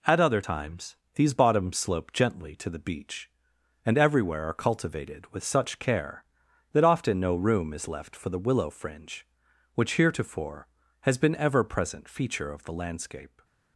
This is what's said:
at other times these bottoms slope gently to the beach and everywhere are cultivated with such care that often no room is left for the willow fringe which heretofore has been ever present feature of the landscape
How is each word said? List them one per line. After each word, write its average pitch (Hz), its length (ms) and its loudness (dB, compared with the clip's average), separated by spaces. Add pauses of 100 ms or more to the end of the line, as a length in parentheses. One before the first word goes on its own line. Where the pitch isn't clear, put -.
at - 120 6
other 127 220 4
times 80 560 -6 (200)
these 143 200 2
bottoms 107 460 4
slope 85 340 -2
gently 90 460 0
to - 120 -8
the 82 100 -8
beach - 500 -8 (580)
and 113 120 4
everywhere 98 500 2
are 82 40 -4
cultivated 82 800 -4
with 95 120 -8
such - 340 0
care 92 480 -4 (480)
that 151 100 6
often 165 360 2
no 90 160 2
room 90 360 0
is 76 160 -10
left 76 280 -10
for - 160 -4
the 90 80 -2
willow 98 320 0
fringe 78 560 -12 (480)
which - 220 0
heretofore 82 720 -2 (340)
has 127 180 0
been 156 160 4
ever 139 280 2
present - 460 -4
feature 85 420 -6
of 71 120 -12
the 85 100 -10
landscape 82 680 -10 (360)